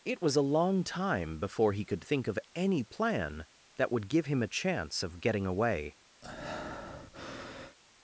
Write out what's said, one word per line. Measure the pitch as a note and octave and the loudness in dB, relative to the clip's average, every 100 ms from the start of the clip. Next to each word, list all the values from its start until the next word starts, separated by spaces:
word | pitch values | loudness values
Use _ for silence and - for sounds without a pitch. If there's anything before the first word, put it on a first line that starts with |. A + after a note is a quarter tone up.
It | - B3 | -4 0
was | D#3+ | 4
a | C#3 | 4
long | C#3 D3+ F3+ F#3+ | 4 4 6 4
time | E3+ F3 G3 A#2+ D#2+ D#2+ | 0 -2 0 0 0 -2
before | G2 - A2 | -4 4 4
he | G2+ | 4
could | G2 F#2+ | -2 -4
think | - C#3+ A#2+ | 0 0 0
of | G#2 - | -4 -6
any | E3 F#3+ F3 | -2 2 2
plan | A2 - A3+ D#3 D#2 D2+ - - - - | 0 -2 0 0 -2 -6 -12 -16 -14 -2
that | C3 | 0
would | A#2+ G2 | 0 2
give | D#3+ D#3 | 0 2
him | C#3 | 0
a | A2 | 0
chance | - F#3 D3+ D#2+ - | 0 -2 -2 -2 -4
of | F#2 F2 | -6 0
getting | A#2 G#2 | 0 2
away. | F#2+ F2+ A#2 F2 D2 - - - - - - - - - - - - - - - - - - - - - | 0 2 2 2 -4 -10 -20 -18 -14 -10 -8 -8 -8 -10 -12 -14 -16 -14 -12 -12 -12 -14 -16 -20 -20 -20